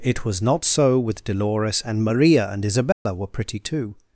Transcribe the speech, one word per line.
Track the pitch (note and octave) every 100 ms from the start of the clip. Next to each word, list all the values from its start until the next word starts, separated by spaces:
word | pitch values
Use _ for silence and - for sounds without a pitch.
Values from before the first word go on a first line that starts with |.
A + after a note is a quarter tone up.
It | B2+ A#2+
was | A#2 F#2
not | A2+ D#3+
so | - - C#3 B2+
with | A2+ G#2
Dolores | - G2 G#2 G#2+ A2 -
and | A#2+ G#2+
Maria | A2 A#2 D#3+ D3 G2
and | G2+
Isabella, | G2+ G#2+ C3 - G#2
were | F2+ G2
pretty | - A2 G#2+
too. | - D#3 A2 - _